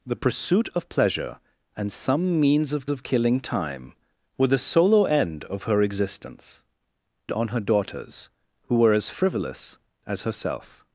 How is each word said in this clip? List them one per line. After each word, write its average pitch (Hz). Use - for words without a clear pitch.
The 123
pursuit -
of -
pleasure, 82
and 101
some 170
means 147
of 143
of 135
killing 120
time, 71
were 131
the 131
solo 196
end 87
of 98
her 104
existence. 98
On 113
her 120
daughters, 101
who 123
were 113
as 107
frivolous 104
as 101
herself. -